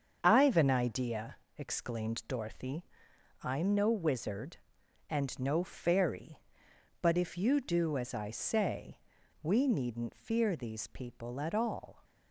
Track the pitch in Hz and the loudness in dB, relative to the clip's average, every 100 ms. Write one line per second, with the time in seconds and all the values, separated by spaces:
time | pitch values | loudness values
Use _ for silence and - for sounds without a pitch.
0 | _ _ 175 233 285 175 139 127 123 117 | _ _ 6 8 8 6 4 4 2 0
1 | 123 113 113 - _ - 143 - - 113 | -2 -4 -6 -12 _ -12 -6 -6 -4 -4
2 | 110 113 - 127 107 - 127 151 - - | -2 -4 -4 -4 -4 -6 -6 -6 -8 -20
3 | - - _ - 131 135 185 202 214 220 | -20 -20 _ -8 -4 0 2 2 2 2
4 | 160 127 - 101 143 - _ _ _ _ | 2 0 -2 -6 -8 -12 _ _ _ _
5 | - 151 139 - 131 156 180 - - 185 | -4 -2 -2 -2 -2 0 -2 -4 2 2
6 | 170 95 - 156 _ _ - - _ _ | 2 -2 -10 -20 _ _ -20 -20 _ _
7 | 170 170 175 175 208 285 - 170 165 143 | 0 2 -2 0 2 2 2 0 2 0
8 | 120 113 104 - - 220 175 101 - - | -2 -4 -4 -4 0 0 0 -2 -8 -18
9 | _ _ _ _ 147 220 277 170 123 117 | _ _ _ _ 0 2 4 2 0 -2
10 | 117 - - 226 220 151 117 110 - - | -6 -8 -4 0 0 0 -4 -6 -8 -8
11 | 123 - 120 123 156 208 233 120 - - | -10 -8 -8 -4 -2 -2 -2 -4 -10 -20
12 | _ _ _ | _ _ _